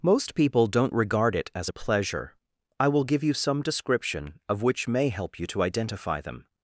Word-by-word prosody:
"Most 205 +10 +3
people 140 -7 +4
don't 120 +4 +2
regard 115 0 +2
it - - -3
as 90 0 -5
a 95 - -2
pleasure. 100 0 -2 0.4
I 135 +2 +5
will 145 -1 +3
give 150 +3 +1
you 150 -1 +3
some 140 +1 0
description 120 - -2
of 105 0 -1
which 125 0 +1
may 130 +4 +2
help 100 -11 -6
you 85 - -5
to 95 - -1
identify 100 +2 -3
them. - - -12
115 Hz, 200 wpm, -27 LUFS, 100-140 Hz, 0.4 s, I